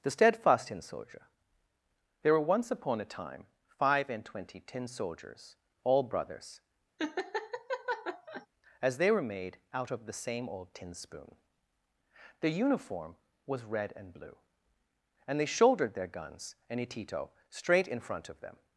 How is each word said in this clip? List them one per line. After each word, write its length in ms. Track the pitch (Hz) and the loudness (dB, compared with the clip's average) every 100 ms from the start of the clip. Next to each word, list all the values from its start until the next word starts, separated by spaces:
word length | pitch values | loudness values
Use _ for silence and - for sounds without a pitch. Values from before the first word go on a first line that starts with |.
THE 80 | 143 | -4
STEADFAST 600 | - 226 226 175 123 - | 8 8 8 6 6 4
TIN 120 | 95 | -10
SOLDIER 420 | - 65 - - - _ _ _ _ _ _ _ _ _ | -8 -12 -12 -18 -20 _ _ _ _ _ _ _ _ _
There 80 | 156 | 6
were 80 | 156 | 6
once 320 | 151 208 233 | 6 2 2
upon 300 | - 143 110 | -4 0 -2
a 40 | |
time 420 | 101 - 78 67 - _ _ | -2 -8 -8 -10 -16 _ _
five 420 | _ 135 143 139 | _ 4 4 2
and 140 | 110 | -6
twenty 380 | - 104 90 92 | -8 -10 -10 -14
tin 220 | - 127 123 | -10 -8 -6
soldiers 680 | - 95 80 50 - - - _ _ | -6 -6 -6 -14 -16 -20 -20 _ _
all 200 | 123 135 | 2 2
brothers, 580 | 123 92 76 - - - _ _ _ _ 311 370 370 440 427 480 - 508 494 453 440 - - 302 - _ _ _ | 2 -4 -4 -10 -14 -20 _ _ _ _ -6 -4 -6 -8 -8 -12 -8 -6 -4 -4 -6 -10 -14 -16 -16 _ _ _
as 160 | 131 127 | -2 2
they 140 | 185 | 2
were 100 | 220 | 2
made 380 | 127 98 92 - _ | 0 -4 -8 -10 _
out 160 | 131 127 | -8 -6
of 160 | 120 | -6
the 60 | 107 | -8
same 380 | - - 120 123 | -8 -6 -6 -6
old 240 | 95 90 | -10 -12
tin 200 | - 90 | -14 -14
spoon. 420 | 87 - 78 67 - _ _ _ _ _ _ _ - - _ | -12 -14 -16 -16 -20 _ _ _ _ _ _ _ -20 -20 _
Their 100 | 160 | -2
uniform 640 | 165 269 262 - 92 80 87 _ _ - | 2 2 2 0 -8 -8 -14 _ _ -6
was 160 | 131 | -6
red 300 | 113 107 101 | -2 -2 -2
and 180 | - 95 | -8 -16
blue, 220 | 73 73 - _ _ _ _ _ _ _ _ | -16 -16 -18 _ _ _ _ _ _ _ _
and 140 | - 147 | -4 -2
they 60 | |
shouldered 480 | 147 - 233 240 120 | 0 6 8 8 0
their 180 | 98 92 | -2 -6
guns 420 | 90 76 71 - - _ | -6 -12 -12 -16 -16 _
and 120 | 120 | -6
itito 480 | 120 120 98 82 69 _ _ | -4 -8 -6 -6 -6 _ _
straight 380 | - - 180 185 | -8 4 4 4
in 140 | 120 | -4
front 260 | - 90 - | -4 -8 -8
of 140 | - | -14
them. 160 | - - _ | -14 -14 _